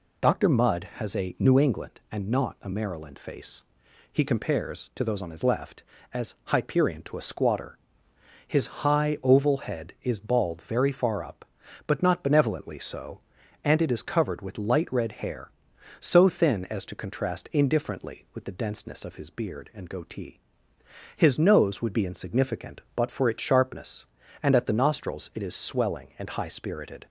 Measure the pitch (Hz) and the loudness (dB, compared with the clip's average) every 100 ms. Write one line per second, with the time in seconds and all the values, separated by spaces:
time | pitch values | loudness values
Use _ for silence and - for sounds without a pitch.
0 | _ _ 127 - 190 120 120 87 95 - | _ _ 0 4 2 4 2 0 -6 -8
1 | 107 104 92 - 117 131 147 92 73 - | -4 -2 -4 2 4 6 4 0 -8 -14
2 | _ 107 98 127 117 - 101 98 107 80 | _ -8 -2 -2 -2 -6 -8 -4 -4 -6
3 | 76 73 - 71 - - _ _ _ _ | -10 -14 -14 -12 -12 -12 _ _ _ _
4 | _ - 139 113 - 135 76 78 - - | _ -2 0 0 0 -2 -2 -10 -12 -4
5 | 110 101 87 80 127 90 71 - _ - | -2 -2 -6 -2 0 0 -6 -18 _ -20
6 | - 123 120 - - 131 - 175 131 80 | -10 -4 -4 -4 -2 -2 0 0 0 -2
7 | - 87 - - 127 104 - - _ _ | -10 -6 -6 0 0 0 -6 -18 _ _
8 | _ _ _ - _ 147 120 - 147 147 | _ _ _ -20 _ 0 0 -2 0 2
9 | 151 151 131 135 147 139 - 85 80 - | 0 0 6 6 6 0 -4 -8 -8 -6
10 | 127 107 - 123 90 82 - 113 139 131 | -4 -4 0 2 2 -4 -4 0 0 0
11 | 117 104 71 - - _ - - - 147 | -2 0 -6 -14 -20 _ -20 -18 -4 2
12 | 185 175 147 151 123 85 - 76 - 73 | 2 2 4 4 4 -2 -8 -8 -6 -6
13 | 69 101 _ _ _ _ 147 151 160 120 | -10 -14 _ _ _ _ 0 2 2 -2
14 | - 175 117 85 95 - 104 127 170 127 | 0 0 0 -2 -6 -6 0 0 2 -2
15 | 117 - 98 67 67 _ _ _ - - | -2 -4 -6 -6 -14 _ _ _ -20 -6
16 | - 175 190 - 160 104 92 104 - - | 4 6 6 4 2 2 -2 -6 -8 -8
17 | 98 - 95 87 - 151 139 151 - 95 | -8 -4 -4 -4 -2 0 2 2 -2 -8
18 | 76 67 _ 113 - 92 110 104 - - | -10 -14 _ -10 -10 -4 -4 -4 -6 -8
19 | 92 87 78 - 104 73 - 107 87 92 | -8 -10 -12 -8 -8 -8 -12 -14 -10 -10
20 | 82 - 76 _ _ _ _ _ _ - | -8 -12 -12 _ _ _ _ _ _ -20
21 | - - 156 131 170 196 101 - 113 101 | -20 4 4 6 6 6 6 0 -2 0
22 | 92 90 90 110 131 113 98 71 _ - | -2 -4 -2 0 0 -2 -8 -16 _ -2
23 | 120 - 127 110 - 131 131 80 - - | -2 0 0 0 4 4 4 -2 -10 -10
24 | - _ - - 143 127 - 110 139 151 | -14 _ -20 -4 2 2 2 2 2 0
25 | - 76 - - 95 - - 123 110 78 | -6 -6 -6 -6 -4 -2 0 0 -2 -4
26 | 67 - 95 - 82 - 104 78 76 69 | -10 -12 -8 -6 -6 -6 -6 -8 -10 -14
27 | - | -16